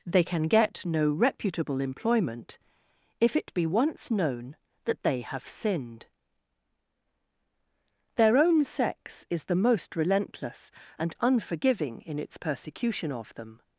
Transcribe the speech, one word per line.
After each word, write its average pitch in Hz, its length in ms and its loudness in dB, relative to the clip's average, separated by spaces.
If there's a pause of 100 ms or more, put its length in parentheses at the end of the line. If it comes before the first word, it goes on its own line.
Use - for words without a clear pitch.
They 180 180 4
can 165 200 0
get 214 420 2
no 156 260 2
reputable 160 680 0
employment 135 760 -2 (640)
if 233 160 4
it - 180 -2
be 170 120 0
once 214 440 0
known 139 460 -2 (300)
that - 180 -2
they 135 180 0
have - 260 -8
sinned. 123 600 -4 (2000)
Their 220 200 6
own 320 280 6
sex - 640 -2
is 170 160 -2
the 175 100 0
most 208 400 2
relentless 165 760 -2 (280)
and 165 220 -4
unforgiving 185 800 0
in 147 180 -6
its - 180 -8
persecution 156 760 -4
of 117 240 -10
them. 110 260 -14 (160)